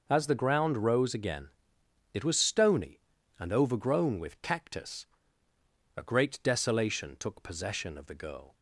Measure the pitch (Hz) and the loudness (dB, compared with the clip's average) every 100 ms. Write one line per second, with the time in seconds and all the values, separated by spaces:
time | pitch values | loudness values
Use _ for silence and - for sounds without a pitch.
0 | _ 147 147 127 127 147 160 123 113 120 | _ 0 2 0 2 2 2 2 2 4
1 | 127 117 98 76 71 _ _ _ _ _ | 2 -2 -4 -6 -10 _ _ _ _ _
2 | _ 101 147 156 - - 214 160 71 - | _ -4 0 0 2 4 6 4 0 -14
3 | _ _ _ _ 87 113 139 117 123 156 | _ _ _ _ 0 2 2 2 0 2
4 | 165 95 82 - - 165 - - - - | 2 -2 -6 -10 -4 -4 -4 -12 -10 -14
5 | - _ _ _ _ _ _ _ _ - | -16 _ _ _ _ _ _ _ _ -16
6 | - 120 143 - - 123 - 113 110 - | 0 2 2 0 0 0 0 0 0 -2
7 | 71 67 110 - - 82 95 104 92 71 | -8 -8 -8 -8 -14 -8 -6 -6 -8 -10
8 | - 80 80 67 67 _ | -14 -12 -10 -12 -16 _